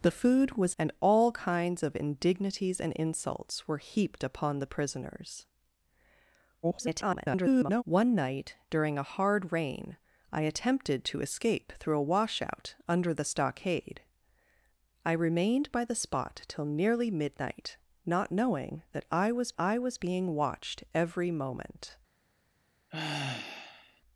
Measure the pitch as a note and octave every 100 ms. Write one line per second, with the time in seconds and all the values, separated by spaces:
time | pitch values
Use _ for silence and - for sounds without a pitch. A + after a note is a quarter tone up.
0 | F3 - B3 C4 C4+ - F#3 - D#3+ -
1 | F#3+ G#3+ A#3 A3+ - F3 F3 F3 D3 -
2 | D3 C#3+ F3+ F#3 G3 - F#3 F3+ E3 -
3 | D#3+ D#3+ - - - - - D3+ - -
4 | F#3+ - C3 - D3 C#3+ C#3 - C#3+ C3+
5 | B2+ - - - - _ _ _ _ _
6 | _ _ _ _ _ _ E3+ - - -
7 | G3+ F3+ - F3+ F#3 C4 - A3 A#3+ F3
8 | B3 G#3+ C3 C3+ - - _ E3 D3+ C#3+
9 | C#3 - G3 G#3 F#3+ E3 D3 - - -
10 | _ _ _ - D#3 - A#3+ C4 - C3+
11 | - - - - A#3 G3 - - - D3+
12 | C#3+ F#3+ A3 - - - - - - F3
13 | F3 D#3 - - C3+ - F#3 D#3+ - -
14 | _ _ _ _ _ _ _ _ _ _
15 | E3 E3 E3 E3+ G3 C4 D4 A#3+ A#3+ A#3
16 | - C#3 - - - - D3 D3 G3+ A#3
17 | A#3+ E3+ D3 - C3 - - - _ _
18 | - F3 - F#3+ B3+ D3+ - D#3 - C#3+
19 | - E3 G#3 A#3+ A#3+ - F3 A#3 B3 -
20 | F3+ F#3 F#3 D3 C#3+ - - - - E3
21 | E3+ F3 F3 D#3+ C3+ B2 - - - -
22 | _ _ _ _ _ _ _ _ _ D#3+
23 | D#3 D3 C#3 A#2 G2+ - - - - _
24 | _